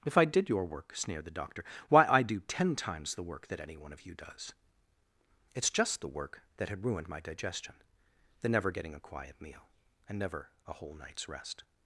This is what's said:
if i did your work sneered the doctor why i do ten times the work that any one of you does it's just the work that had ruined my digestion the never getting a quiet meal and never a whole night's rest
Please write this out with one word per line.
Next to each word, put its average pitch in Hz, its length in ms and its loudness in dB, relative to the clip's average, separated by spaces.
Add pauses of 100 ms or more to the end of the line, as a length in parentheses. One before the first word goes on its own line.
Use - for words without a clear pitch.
if 147 120 4
i 165 80 10
did 185 240 2
your 95 160 2
work 78 300 -10
sneered 78 300 -6
the 80 120 -8
doctor 78 260 -8 (240)
why 151 200 10
i 131 160 8
do 107 160 0
ten 175 360 0
times 78 380 -6
the - 80 -8
work 85 260 -8
that 85 120 -6
any 78 180 -12
one 73 160 -14
of - 100 -16
you - 120 -14
does - 380 -14 (1000)
it's - 160 0
just - 320 0
the - 60 -6
work 71 340 -8 (160)
that 92 120 -2
had 98 160 -6
ruined 90 220 -2
my 78 120 -8
digestion - 560 -8 (640)
the 117 100 0
never 101 220 4
getting 82 240 -8
a 71 40 -16
quiet 69 400 -12
meal 73 300 -16 (400)
and 104 80 -6
never 82 320 -4 (160)
a - 80 -10
whole 76 220 -10
night's - 320 -12
rest - 380 -12 (200)